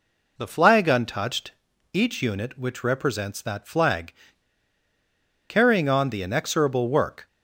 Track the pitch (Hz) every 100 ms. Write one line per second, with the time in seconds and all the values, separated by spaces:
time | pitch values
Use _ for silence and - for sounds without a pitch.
0 | _ _ _ - 117 - 180 226 165 127
1 | 117 - 107 - - _ _ _ _ 175
2 | 240 - 123 98 123 139 127 - 120 131
3 | 143 104 101 - 117 101 - 160 165 87
4 | 85 _ - _ _ _ _ _ _ _
5 | _ _ _ _ _ 202 247 214 143 135
6 | 139 107 90 131 - 165 143 127 120 143
7 | 95 - - _